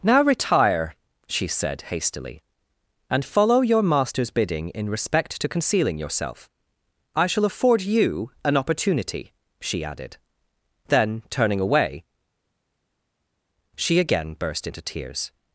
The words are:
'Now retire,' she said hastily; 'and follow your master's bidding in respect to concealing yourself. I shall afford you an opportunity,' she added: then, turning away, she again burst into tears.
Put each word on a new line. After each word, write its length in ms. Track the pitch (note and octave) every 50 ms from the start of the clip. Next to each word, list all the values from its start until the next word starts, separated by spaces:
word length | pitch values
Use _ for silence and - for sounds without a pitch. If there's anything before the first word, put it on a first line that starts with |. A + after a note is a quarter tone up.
| -
'Now 200 | G3+ A#3+ C#4 D4
retire,' 720 | C#4+ C4 - - - F#3 D3 B2 G#2 F#2 E2 D#2+ D#2+ - _ _ _ _ _ _
she 200 | - - - F#2+
said 360 | E2+ - - - D2+ C#2 C2+ - - F2+
hastily; 480 | E2 - - - D2+ C2 B1+ B1+ D2+ _ _ _ _ _ _ _ _ _ _ _ _ _ _
'and 160 | C3 C#3 C#3
follow 340 | - - G#3 G#3 A3 A#3+ B3+
your 220 | C4 A3+ A3+ A3
master's 480 | G#3 F3+ D3+ C#3 C3 - - - B2 A2+
bidding 420 | _ A#2+ A2 F2 E2+ D#2 D#2+ F2
in 180 | - G#2+ G#2 G#2
respect 520 | G#2 G#2+ - - - D#3+ - - - -
to 80 | - C#3+
concealing 500 | - F3 D#3+ - - F#3+ D3+ G2 D#2+ D2+
yourself. 500 | D2+ D2 - - D#2+ C2 A1+ - - _ _ _ _ _ _ _ _ _ _ _ _ _ _
I 100 | D#3 F3
shall 180 | F3+ - G#3+ G#3
afford 380 | G3+ - - - B3 A#3 G#3
you 480 | F#3+ G3 G#3+ A3+ G3 A2 D#2 D#2+ A2 - _ _ -
an 120 | C#3+ C#3+
opportunity,' 760 | C#3+ B2+ - E3 - - G3+ F3 B2 F#2+ - - D2+ A#1+ - _ _ _ _ _ _
she 240 | - - - F2+ D2+
added: 340 | D2+ D2 C#2 C2 A#1+ - _ _ _ _ _ _ _ _ _ _ _ _ _ _
then, 380 | - D3 B2+ A2 G#2+ A2 A2+ - _
turning 300 | - C#3 A#2+ G#2 G#2 G2
away, 440 | F#2+ G2+ C3+ D3+ A2 D2 C2+ D#2+ _ _ _ _ _ _ _ _ _ _ _ _ _ _ _ _ _ _ _ _ _ _ _ _ _ _ _ _ _ _ _ _ _ _ _
she 240 | - - - E3
again 360 | F3 F3+ - - E2 D#2 D#2 D#2
burst 340 | _ F2 D#2+ D#2 - -
into 160 | - D#2 -
tears. 500 | - - - D#2+ C2+ B1+ C2 - - - _ _ _ _